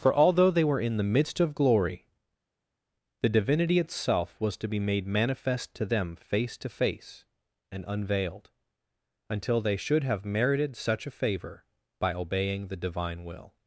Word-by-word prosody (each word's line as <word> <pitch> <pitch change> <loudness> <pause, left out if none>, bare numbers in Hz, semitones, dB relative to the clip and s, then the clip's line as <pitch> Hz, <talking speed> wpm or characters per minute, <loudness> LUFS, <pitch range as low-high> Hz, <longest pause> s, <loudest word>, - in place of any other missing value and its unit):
For 130 - +6
although 180 +5 +7
they 170 -3 +3
were 145 -3 +2
in 115 -1 -1
the 105 - +1
midst 130 - +1
of 170 -4 +3
glory, 115 - +2 1.2
the - - +5
Divinity 150 - +3
itself 95 - -1
was 105 -3 -1
to - - -5
be 105 -1 -3
made 100 -1 -1
manifest 125 +4 -1
to 110 - -3
them 95 -6 -1
face 110 +6 -2
to - - -7
face - - -4 0.4
and 95 -1 -9
unveiled, 100 -3 -3 0.8
until 110 +3 0
they 105 -2 0
should 150 +10 +1
have 120 -7 -2
merited 130 +7 +1
such 110 +1 -2
a 145 - -7
favor 95 -7 -4 0.4
by 95 - +1
obeying 95 +3 -2
the 95 +1 -7
divine 85 -1 -5
will. 85 -1 -13
105 Hz, 160 wpm, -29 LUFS, 95-135 Hz, 1.2 s, although